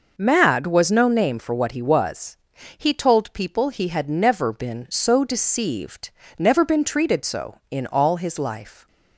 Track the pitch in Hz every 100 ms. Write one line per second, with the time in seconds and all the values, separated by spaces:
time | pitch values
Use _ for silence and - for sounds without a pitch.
0 | _ - 208 330 240 127 165 170 170 214
1 | 247 233 170 117 - 120 117 123 120 151
2 | 90 - - - _ _ - - 302 285
3 | 269 226 214 - 185 - 269 - 180 165
4 | 139 156 220 220 123 110 123 113 117 -
5 | - 254 269 240 - - 208 107 73 -
6 | - _ - - 180 269 330 311 - 294
7 | 311 165 - 95 62 - _ 135 123 139
8 | 151 175 175 - 135 110 107 - _ _
9 | _